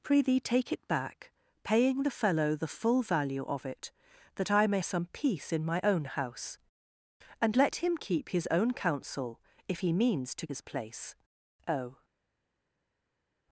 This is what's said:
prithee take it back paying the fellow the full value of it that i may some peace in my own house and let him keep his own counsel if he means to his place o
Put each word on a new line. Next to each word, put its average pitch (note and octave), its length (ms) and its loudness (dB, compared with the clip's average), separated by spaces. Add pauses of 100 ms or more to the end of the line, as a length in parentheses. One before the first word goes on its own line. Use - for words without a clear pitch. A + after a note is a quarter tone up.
prithee C4+ 360 4
take B3 320 0
it - 160 -6
back - 440 -4 (320)
paying B3+ 400 4
the C#4 80 2
fellow D#3 440 2
the D3+ 120 -4
full B3 340 0
value C#3 440 0
of C#3 200 -4
it - 260 -10 (440)
that F#3+ 160 -2
i G#3 160 6
may G3+ 160 2
some F3 280 -2
peace - 400 -2
in D#3 120 0
my E3 180 -2
own F#3 240 2
house - 520 -6 (840)
and A3 140 2
let C4+ 200 4
him F4 220 0
keep - 320 -2
his F3 220 -2
own A3 220 2
counsel C3+ 680 -4 (260)
if F3 120 -4
he E3+ 140 2
means F3+ 420 0
to - 120 -10
his - 140 -8
place - 540 -10 (520)
o C3 320 -2 (1600)